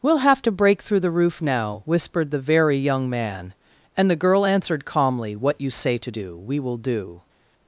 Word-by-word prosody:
"We'll 295 -1 +3
have 270 -1 +6
to 230 - +1
break 200 0 +3
through 200 -3 0
the 180 -1 0
roof 175 0 0
now," 110 -7 -2
whispered 165 -2 -1
the 145 - -1
Very 155 0 +3
Young 135 -2 0
Man, 105 -7 -5 0.4
and 190 0 +3
the 175 - +3
girl 185 +4 +3
answered 180 -6 0
calmly: 120 -6 -1
"What 140 +7 -1
you 135 - -3
say 125 -1 -2
to 125 +2 -9
do, 95 -7 -9
we 135 +10 -4
will 125 -2 -5
do." 105 -8 -6
140 Hz, 205 wpm, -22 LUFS, 120-180 Hz, 0.4 s, have